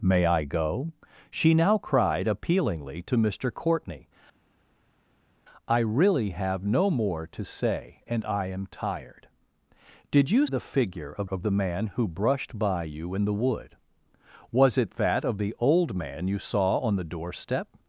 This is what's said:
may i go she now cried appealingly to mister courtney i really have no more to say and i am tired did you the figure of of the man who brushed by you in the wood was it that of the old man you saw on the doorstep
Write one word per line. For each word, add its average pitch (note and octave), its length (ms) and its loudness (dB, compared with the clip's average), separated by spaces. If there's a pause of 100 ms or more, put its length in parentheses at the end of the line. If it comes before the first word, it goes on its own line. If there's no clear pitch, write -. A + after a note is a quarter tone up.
may F#2 220 4
i E2 200 2
go E2+ 480 -2 (360)
she - 240 2
now E3+ 240 4
cried F#2+ 500 2
appealingly F#2 760 -2
to - 140 0
mister A2+ 340 0
courtney F#2 580 -4 (1600)
i A#2+ 120 4
really A#2+ 500 2
have F#2 340 -2
no D3 280 2
more F#2+ 400 -2
to G2+ 120 -8
say - 640 -4
and A2+ 200 -2
i G2+ 260 -2
am F#2+ 160 -6
tired E2 600 -8 (840)
did C#3 180 4
you C4+ 160 4
the C3+ 160 -4
figure F2 500 -2
of G2 180 -6
of F#2 200 -4
the G2+ 100 2
man G2 340 0 (100)
who A#2 100 0
brushed G#2+ 520 -2
by F#2+ 260 0
you D#2+ 300 -6
in G2+ 100 0
the G#2 80 0
wood A2+ 460 -2 (760)
was C3 240 4
it A#2 220 0
that G#2+ 260 2
of A#2 140 -2
the G#2 200 -2
old C#3+ 380 2
man D#2+ 320 -4
you G2 100 0
saw G2+ 420 0
on G#2+ 180 0
the F2+ 80 -4
doorstep F2 720 -6 (100)